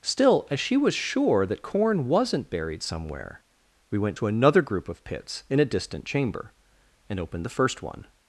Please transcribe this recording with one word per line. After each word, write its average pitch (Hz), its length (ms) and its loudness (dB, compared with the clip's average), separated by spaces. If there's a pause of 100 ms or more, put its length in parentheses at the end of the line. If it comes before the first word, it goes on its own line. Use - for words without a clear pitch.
Still, 254 480 4
as 139 100 -2
she - 180 0
was 277 180 2
sure 156 500 2
that 95 160 -4
corn 202 460 0
wasn't 185 440 0
buried 80 340 -4
somewhere, 73 600 -8 (480)
we 104 80 -2
went 101 200 -2
to 117 120 -2
another 131 340 6
group 101 280 -4
of - 160 -12
pits - 440 -10
in 135 100 2
a 147 60 6
distant 113 400 -4
chamber, - 480 -4 (560)
and 98 100 -4
opened 85 260 -8
the - 40 -6
first - 340 -2
one. - 240 -12 (220)